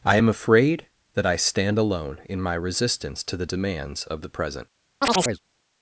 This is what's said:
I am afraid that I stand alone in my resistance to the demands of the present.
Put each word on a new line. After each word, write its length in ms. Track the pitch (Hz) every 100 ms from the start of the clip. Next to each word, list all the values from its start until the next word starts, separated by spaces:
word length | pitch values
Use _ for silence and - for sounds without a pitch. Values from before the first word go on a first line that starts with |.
I 140 | - 104
am 140 | 113
afraid 560 | 104 - 113 139 165 - _ _
that 120 | - 95
I 100 | 85
stand 420 | - - 98 104
alone 420 | 107 90 71 71
in 160 | - 95
my 140 | 92
resistance 680 | 85 90 90 120 - 76 69
to 120 | - 90
the 100 |
demands 600 | 90 92 98 82 71 76
of 180 | - 78
the 80 | 76
present. 380 | - 78 67 - _ _ _ 269 202 131 98 _ _ _ _